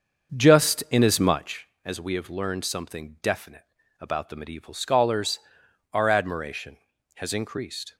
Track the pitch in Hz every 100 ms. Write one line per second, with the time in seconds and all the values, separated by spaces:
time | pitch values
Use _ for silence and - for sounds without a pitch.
0 | _ _ _ 131 139 151 - - - 123
1 | 113 - 92 76 - - - _ - 90
2 | 87 92 85 90 98 92 - 95 85 82
3 | 78 76 107 92 - 73 _ _ _ _
4 | 78 76 73 76 78 80 - 82 - 131
5 | 120 107 101 - _ _ _ _ _ 107
6 | 107 104 92 85 73 - - 67 _ _
7 | _ - 92 104 110 139 92 - -